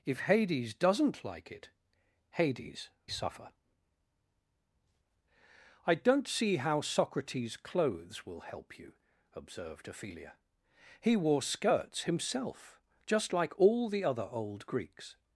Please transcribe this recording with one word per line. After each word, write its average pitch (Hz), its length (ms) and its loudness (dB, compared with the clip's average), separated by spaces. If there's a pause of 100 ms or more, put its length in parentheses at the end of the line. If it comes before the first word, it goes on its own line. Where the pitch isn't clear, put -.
If 135 180 -4
Hades 170 520 2
doesn't 214 500 2
like 85 280 -10
it, - 180 -16 (640)
Hades - 580 -2 (200)
suffer." - 440 -8 (2250)
"I 175 80 4
don't 247 340 4
see 202 300 0
how 151 240 0
Socrates' - 760 -2
clothes 104 680 -2
will 85 160 -10
help - 380 -14
you," 82 160 -20 (400)
observed 80 520 -12
Ophelia. 85 520 -14 (600)
"He 233 160 4
wore 151 280 4
skirts - 600 0
himself, - 760 -4 (240)
just 214 300 0
like 170 240 0
all 226 320 6
the 202 120 0
other 120 240 0
old 107 380 -6
Greeks. - 520 -6 (180)